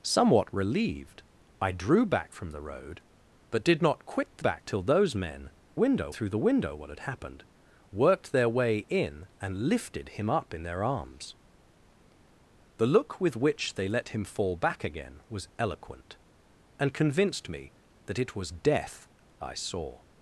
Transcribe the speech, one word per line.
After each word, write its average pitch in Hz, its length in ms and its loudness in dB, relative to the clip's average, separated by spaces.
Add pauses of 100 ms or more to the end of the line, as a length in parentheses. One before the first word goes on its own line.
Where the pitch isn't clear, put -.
"Somewhat 180 480 4
relieved, 98 680 -2 (400)
I 95 100 0
drew 107 340 2
back 120 280 -2
from 85 180 -10
the 73 100 -10
road, 69 400 -12 (500)
but 113 160 0
did 170 180 4
not 151 220 2
quit - 320 -4
the - 80 -8
back 92 280 0
till 98 180 -2
those 151 320 4
men, 71 360 -6 (220)
window 202 360 2
through 98 200 -4
the 107 80 -2
window 180 360 2
what 73 160 -12
had 76 100 -12
happened, 73 440 -10 (480)
worked 151 400 2
their 120 180 4
way 113 300 2 (100)
in 95 380 -2 (120)
and 98 280 -2
lifted 220 420 -2
him 107 180 -4
up 147 260 -2
in 80 100 -8
their 85 180 -4
arms. 104 540 -4 (1400)
The 113 80 4
look 190 340 2
with 160 160 2
which 143 380 0
they 95 140 -2
let 113 220 -2
him 107 140 -2
fall 92 320 -2
back 151 280 -2
again 73 460 -8
was 104 180 -8 (100)
eloquent, - 600 -6 (640)
and 139 120 2
convinced 156 560 2
me 69 240 -12 (340)
that 101 120 -4
it 127 160 -4
was 95 180 -6
death - 560 0 (320)
I 64 140 -10
saw. 73 480 -8 (200)